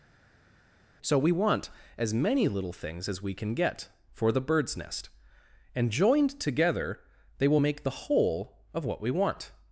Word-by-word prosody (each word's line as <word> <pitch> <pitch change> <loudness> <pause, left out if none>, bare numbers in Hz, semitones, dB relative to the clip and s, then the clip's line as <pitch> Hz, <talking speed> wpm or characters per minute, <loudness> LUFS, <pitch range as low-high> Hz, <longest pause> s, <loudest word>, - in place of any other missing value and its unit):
So 145 - +3
we 155 +6 +4
want 205 +4 +1 0.3
as 115 -2 -1
many 215 - +3
little 95 -3 -3
things 85 +3 -7
as 95 0 -4
we 100 -1 -4
can 110 +3 -4
get - - -1 0.2
for 110 0 +1
the" 130 - +1
Bird's 155 +3 +1
Nest," - - -6 0.7
and 120 -2 +1
joined 270 - +4
together, 160 +4 0 0.4
they 140 - +4
will 150 +1 +5
make 145 0 +2
the 135 -1 -5
whole 290 - 0
of - - -3
what - - -4
we - - -1
want. - - -1
140 Hz, 165 wpm, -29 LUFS, 110-170 Hz, 0.7 s, will